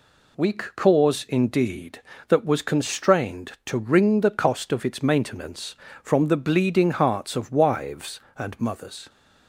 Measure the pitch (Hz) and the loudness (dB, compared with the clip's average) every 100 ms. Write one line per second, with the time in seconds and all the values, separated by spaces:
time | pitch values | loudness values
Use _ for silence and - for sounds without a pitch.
0 | _ _ _ - 185 - - - 196 165 | _ _ _ -2 -2 -2 -12 2 4 6
1 | 147 131 - 131 120 139 117 90 85 - | 4 2 -2 2 2 2 -2 -4 -14 -18
2 | _ - - 160 156 147 - 151 - - | _ -20 0 0 2 -2 0 -2 -2 -2
3 | - 185 104 90 87 - - 123 110 165 | 2 2 2 -8 -14 -16 -6 -6 2 2
4 | 208 214 202 208 139 123 - 127 127 - | 4 2 0 2 0 0 -4 -4 -4 -2
5 | 135 151 107 90 82 87 - - - - | 0 0 -2 -8 -12 -14 -16 -16 -20 -20
6 | - 143 151 156 135 165 190 185 175 - | 0 0 2 0 2 0 2 2 0 2
7 | 143 101 - - 113 131 156 90 69 71 | 0 0 -6 -8 -4 0 2 0 -6 -10
8 | - - _ - 101 - 117 98 95 - | -14 -16 _ -10 -10 -4 -6 -6 -14 -16
9 | - _ _ _ | -20 _ _ _